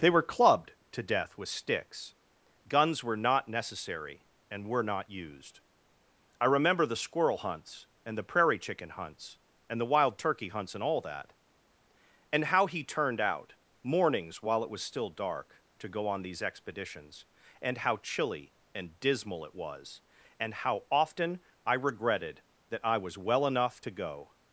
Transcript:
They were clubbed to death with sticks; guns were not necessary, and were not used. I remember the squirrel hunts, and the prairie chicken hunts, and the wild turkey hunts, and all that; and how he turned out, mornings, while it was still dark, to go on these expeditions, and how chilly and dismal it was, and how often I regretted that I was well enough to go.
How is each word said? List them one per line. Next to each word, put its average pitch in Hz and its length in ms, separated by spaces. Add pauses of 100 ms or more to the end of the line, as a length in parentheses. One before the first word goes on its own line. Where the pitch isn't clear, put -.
They 165 80
were 170 140
clubbed 151 480 (220)
to 113 100
death 95 340
with 98 100
sticks; - 680 (520)
guns 151 360
were 117 140
not 123 300
necessary, 92 760 (240)
and 101 180
were 120 140
not 104 300
used. 78 480 (840)
I 120 40
remember 151 420
the 117 80
squirrel 143 420
hunts, - 480 (180)
and 110 140
the 104 60
prairie 156 340
chicken 92 320
hunts, 78 480 (320)
and 117 100
the 120 120
wild 139 260
turkey 139 300
hunts, 98 260
and 101 100
all 143 180
that; 71 320 (1000)
and 151 120
how 185 200
he 160 180
turned 127 380
out, 92 320 (300)
mornings, 131 580
while 113 220
it 78 80
was 101 100
still 113 300
dark, 85 500 (160)
to 104 120
go 104 180
on 98 160
these 92 180
expeditions, 90 840 (340)
and 127 160
how 113 200
chilly 98 580 (180)
and 90 260
dismal 107 460
it 71 80
was, 73 480 (380)
and 110 160 (100)
how 113 240
often 170 520 (220)
I 120 120
regretted 110 680 (300)
that 110 120
I 113 140
was 92 220
well 120 260
enough 123 380
to 123 100
go. 80 400 (220)